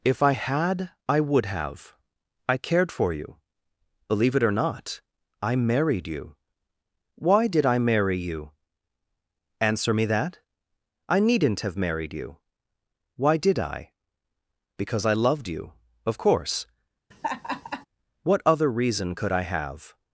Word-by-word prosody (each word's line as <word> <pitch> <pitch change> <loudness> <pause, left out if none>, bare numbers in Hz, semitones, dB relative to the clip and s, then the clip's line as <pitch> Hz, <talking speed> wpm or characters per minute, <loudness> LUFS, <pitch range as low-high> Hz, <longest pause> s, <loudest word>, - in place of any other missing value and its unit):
If 130 +2 +2
I 140 - +7
had 170 +8 -1 0.2
I 145 +2 +5
would 145 -6 +2
have. 75 -7 -7 0.5
I 130 - +4
cared 175 +6 +1
for 85 - 0
you. 75 -2 -9 0.7
Believe 115 +5 +2
it 140 -3 +3
or 110 - +4
not. 105 - -3 0.4
I 120 - 0
married 125 - +1
you. 75 -3 -9 0.8
Why 205 +7 +4
did 155 -7 +2
I 125 -1 +4
marry 105 -6 +2
you? 80 -4 -7 1.1
Answer 110 +1 +2
me 110 +1 +2
that? 110 +11 -1 0.7
I 185 - +4
needn't 210 - +3
have 100 -5 -4
married 80 -5 -3
you. - - -9 0.8
Why 150 +5 +4
did 190 +4 +2
I? - - -6 0.9
Because 105 +2 -3
I 110 -1 +4
loved 125 - +1
you, 80 - -8 0.3
of - - -1
course. - - +2 1.6
What 195 +4 +3
other 155 -3 +4
reason 110 -6 -1
could 100 +1 -3
I 90 0 +1
have?" 80 -6 -6
115 Hz, 135 wpm, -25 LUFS, 95-150 Hz, 1.6 s, I